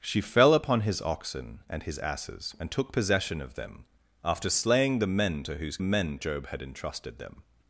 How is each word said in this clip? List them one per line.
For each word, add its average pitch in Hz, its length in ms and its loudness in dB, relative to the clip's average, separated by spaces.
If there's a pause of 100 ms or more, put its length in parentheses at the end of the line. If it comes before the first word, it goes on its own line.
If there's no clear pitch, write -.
She - 160 0
fell 131 360 8
upon 127 260 2
his 104 200 0
oxen 65 680 -6
and 78 140 -6
his - 160 -6
asses, - 600 -8
and 87 120 -6
took - 240 -4
possession 95 480 2
of 65 140 -10
them, - 300 -10 (380)
after 85 260 0
slaying 131 500 4
the 107 80 4
men 92 360 0
to 73 140 -6
whose 76 240 -6
men 92 360 0
Job 71 320 -4
had 71 160 -8
entrusted 65 560 -10
them. 50 240 -14 (260)